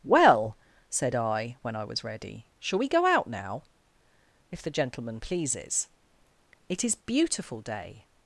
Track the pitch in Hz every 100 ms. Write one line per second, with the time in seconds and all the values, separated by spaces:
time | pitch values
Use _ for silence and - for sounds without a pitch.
0 | 139 285 311 117 110 - _ _ _ -
1 | 131 120 113 110 117 123 123 110 107 113
2 | 113 110 101 110 - _ - 190 269 330
3 | 359 339 - - 98 117 _ _ _ _
4 | _ _ _ _ _ 170 165 151 131 -
5 | 117 113 - 180 147 90 - - - _
6 | _ _ _ _ _ _ _ 185 240 -
7 | - 254 330 - - 113 113 104 85 113
8 | _ _